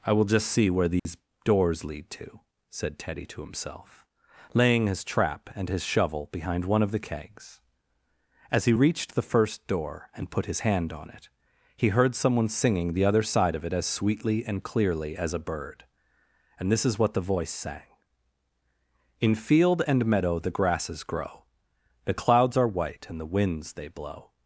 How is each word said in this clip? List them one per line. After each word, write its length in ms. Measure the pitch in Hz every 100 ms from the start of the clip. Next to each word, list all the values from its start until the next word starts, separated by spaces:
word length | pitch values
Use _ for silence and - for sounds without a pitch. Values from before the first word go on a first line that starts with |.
"I 100 | -
will 120 | 107
just 220 | 101 110 -
see 220 | - 101
where 180 | 90 87
these 300 | 87 - - _ _
doors 380 | - 101 87 80
lead 260 | 76 76 73
to," 300 | - - - _ _ _
said 280 | - 80 73
Teddy 280 | - 80 -
to 140 | -
himself, 640 | 76 - - - - - _ _ _ - -
laying 340 | 117 123 117 107
his 160 | 92
trap 460 | - - 85 73 -
and 140 | - 90
his 140 | 92
shovel 440 | - - 85 76 73
behind 340 | 90 87 87
one 160 | 90 107
of 100 | 104
the 80 | 104
kegs. 640 | - 76 73 - - - _ _ _ _ _ _ _ _ -
As 160 | 113
he 80 | -
reached 440 | 113 143 175 -
the 60 | -
first 460 | - 120 107 - -
door 420 | 90 76 76 -
and 160 | - -
put 160 | - 98
his 140 | 82
hand 340 | 113 98 82
on 160 | 76 80
it 200 | - - _ _ _ _
he 140 | _ 110
heard 260 | 107 127
someone 340 | 120 131 120 110
singing 440 | - 127 95 85
the 120 | 87
other 160 | 98 107
side 340 | 107 110 90
of 80 | 80
it 80 | 82
as 140 | 90
sweetly 580 | - - 101 107 110 110
and 200 | 113 98
clearly 520 | - 117 101 80 76
as 160 | 80 82
a 100 | 82
bird, 400 | 80 78 71 - - _ _ _ _ _ _ _
and 120 | 92
this 160 | 110 127
is 100 | 104
what 160 | 107
the 160 | - 90
voice 220 | 95 80
sang: 360 | - - 73 - _ _ _ _ _ _ _ _ _ _ _ _ _
"In 140 | 113
field 480 | 107 - 151 175 175
and 180 | - 135
meadow 360 | 110 104 87 85
the 120 | 90
grasses 520 | - 92 85 - 76
grow; 420 | - 82 - - _ _ _ _ _ _
The 100 | -
clouds 420 | 95 - 120 127 131
are 100 | 120
white 400 | 90 78 - -
and 100 | 82
the 120 | 78
winds 420 | 95 101 80 76
they 140 | - 73
blow. 440 | 73 73 78 - _